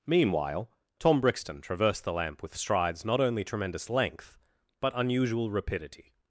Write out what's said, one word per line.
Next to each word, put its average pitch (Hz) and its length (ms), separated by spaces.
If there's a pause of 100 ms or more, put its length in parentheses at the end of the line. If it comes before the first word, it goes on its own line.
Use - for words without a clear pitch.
Meanwhile 92 640 (300)
Tom 151 200
Brixton 110 420
traversed 98 420
the 92 100
lamp 82 300
with 98 120
strides 87 480
not 113 160
only 120 240
tremendous 98 460
length, - 480 (420)
but 135 160
unusual 123 540
rapidity. 87 640 (160)